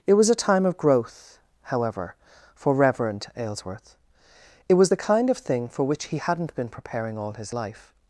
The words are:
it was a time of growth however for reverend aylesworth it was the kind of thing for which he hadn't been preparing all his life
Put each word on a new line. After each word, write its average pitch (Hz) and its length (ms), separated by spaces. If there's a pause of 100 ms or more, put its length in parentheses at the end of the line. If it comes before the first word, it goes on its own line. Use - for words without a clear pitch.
it 196 80
was 214 140
a 233 60
time 190 300
of 180 120
growth - 600 (240)
however 113 520 (400)
for - 180
reverend 123 540 (100)
aylesworth 104 580 (720)
it 190 60
was 185 180
the 190 80
kind 226 320
of 262 100
thing 120 300
for 139 160
which 147 220
he 156 120
hadn't 170 360
been 123 140
preparing 113 500
all 107 140
his 107 220
life 113 420 (160)